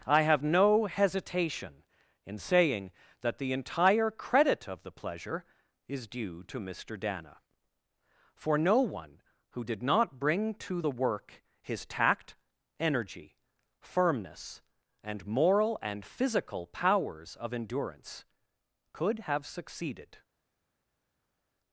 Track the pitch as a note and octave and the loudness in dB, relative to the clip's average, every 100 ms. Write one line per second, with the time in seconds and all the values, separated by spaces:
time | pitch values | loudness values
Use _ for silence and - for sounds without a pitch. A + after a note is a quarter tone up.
0 | - D3+ D#3 D3 D3+ E3+ G#3 G#3+ G#3 - | 4 4 6 4 4 4 6 4 2 2
1 | G3 F#3 - F3+ E3 - E2+ C#2 _ _ | 2 2 -4 -4 -2 -4 -10 -14 _ _
2 | _ _ - G#2 - F3+ E3 G#2+ F#2+ _ | _ _ -12 -10 2 4 4 0 -6 _
3 | - _ A#2+ - C3+ C3 C3+ - F#3 G#3+ | -20 _ -4 -2 -4 -4 -4 4 4 4
4 | A3 A3 - C4 D#4 F#3+ - F#2+ F2+ - | 0 -4 2 4 4 2 -4 -10 -10 -8
5 | G2 E2+ G#2 E3 _ _ _ _ - C3+ | -8 -6 -6 -8 _ _ _ _ -10 -8
6 | A2+ B2 G#2 E2+ E2+ B2 F#2+ F2+ - G#2+ | -8 -6 -6 -6 -8 -8 -6 -8 -10 -4
7 | G#2 F#2 D#2 - _ _ _ _ _ _ | -4 -4 -10 -20 _ _ _ _ _ _
8 | _ _ _ _ D#3 D3+ E3+ A#3 A#3 G2 | _ _ _ _ 0 4 6 4 2 -4
9 | D#2 D2 _ _ _ B2 A2 G#2 B2+ F3+ | -10 -18 _ _ _ -8 -4 -4 2 2
10 | A#3 C3 C#3+ F3 A3 G#3 - F3+ D#3 B2 | 2 0 -2 0 -2 -6 -6 -2 -2 0
11 | B2 G#2 - - _ _ - A2+ - - | 0 0 -8 -20 _ _ -8 -8 -6 2
12 | A#2+ G3 - - _ _ _ _ D#3+ C3+ | 4 4 -4 -20 _ _ _ _ 0 0
13 | G#2 F2+ D2+ _ _ _ _ _ - - | -4 -12 -16 _ _ _ _ _ -4 2
14 | F3+ C3 E2+ D2+ - - _ _ _ _ | 2 2 -4 -12 -16 -18 _ _ _ _
15 | G#2 G#2 F#2 A#2 E3+ G3+ G#3+ A3 G#2+ G#2 | -8 -8 -2 2 4 4 2 -2 -6 -8
16 | - - C4 G#3+ - G2 F2 - F3+ G3+ | -10 -4 0 0 -2 -8 -8 -2 2 2
17 | B2+ D#2 E2 - A2+ A#2+ G#2+ B2+ A2+ C#2+ | 0 -8 -14 -8 -4 -4 -4 -4 -4 -8
18 | - - - _ _ _ _ _ _ - | -16 -18 -20 _ _ _ _ _ _ -2
19 | F3 A3 G3 D3 C#3+ - - - E3 F2 | -2 -2 -2 -4 -4 -12 -12 -8 -6 -8
20 | D2 - _ _ _ _ _ _ _ _ | -14 -20 _ _ _ _ _ _ _ _
21 | _ _ _ _ _ _ _ | _ _ _ _ _ _ _